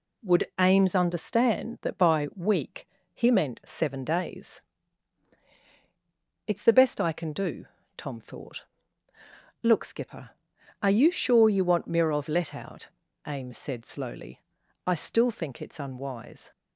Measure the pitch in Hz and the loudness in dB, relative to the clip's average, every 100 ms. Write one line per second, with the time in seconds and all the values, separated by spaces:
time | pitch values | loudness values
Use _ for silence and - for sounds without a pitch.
0 | _ _ 202 175 - - 185 196 185 185 | _ _ 2 2 2 2 4 6 4 2
1 | 180 175 - 233 254 175 - - - - | 0 -2 -2 0 2 0 -6 -6 -8 2
2 | 170 156 147 196 180 185 - - - _ | 2 4 -2 -4 -2 -2 -2 -12 -20 _
3 | _ _ 233 226 143 117 - - 151 135 | _ _ 2 2 0 -6 -16 -4 -4 -2
4 | 131 170 175 - - - _ _ _ _ | -2 -2 -4 -10 -16 -20 _ _ _ _
5 | _ _ _ _ _ _ _ _ _ _ | _ _ _ _ _ _ _ _ _ _
6 | _ _ _ _ - 202 - 214 262 - | _ _ _ _ -6 2 4 6 4 2
7 | 170 - 160 151 190 104 - _ _ - | -2 -2 -6 -4 -4 -6 -14 _ _ -10
8 | 143 117 - 127 - - _ _ _ _ | -10 -10 -12 -14 -12 -16 _ _ _ _
9 | _ _ - - _ _ 226 220 - - | _ _ -20 -20 _ _ 2 2 0 -10
10 | 131 135 127 _ _ _ _ _ 202 208 | -10 -10 -16 _ _ _ _ _ 2 4
11 | 302 - - 233 220 196 175 175 - 170 | 4 2 4 6 6 4 2 2 2 0
12 | 160 147 143 160 165 139 - - - _ | 2 0 0 -2 -2 -10 -12 -16 -20 _
13 | _ _ - 143 127 120 - 120 - - | _ _ -8 -8 -8 -8 -6 -6 -8 -8
14 | 127 117 117 127 _ _ _ _ - 175 | -8 -8 -12 -16 _ _ _ _ -2 -2
15 | - 226 247 - 147 - - - 139 127 | 0 2 0 -2 -8 -8 -12 -8 -8 -6
16 | 139 120 - - - _ _ | -8 -8 -12 -16 -20 _ _